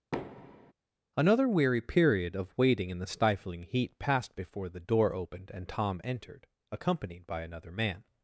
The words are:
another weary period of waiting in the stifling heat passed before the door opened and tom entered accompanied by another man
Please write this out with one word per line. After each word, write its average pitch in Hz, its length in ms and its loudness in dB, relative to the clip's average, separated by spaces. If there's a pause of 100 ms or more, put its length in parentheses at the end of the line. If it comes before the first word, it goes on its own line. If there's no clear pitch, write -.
(1160)
another 214 300 4
weary 139 340 4
period 101 540 2
of 95 220 -6
waiting 117 340 4
in 87 80 -6
the 90 80 -6
stifling 98 560 0
heat 123 380 -4
passed 135 340 -2
before 95 340 -8
the 87 120 -12
door 110 340 2
opened 92 400 -8
and 98 140 -10
tom 98 340 -2
entered - 460 -10 (240)
accompanied 90 520 -6
by 82 180 -6
another 82 280 -12
man 101 340 -4 (180)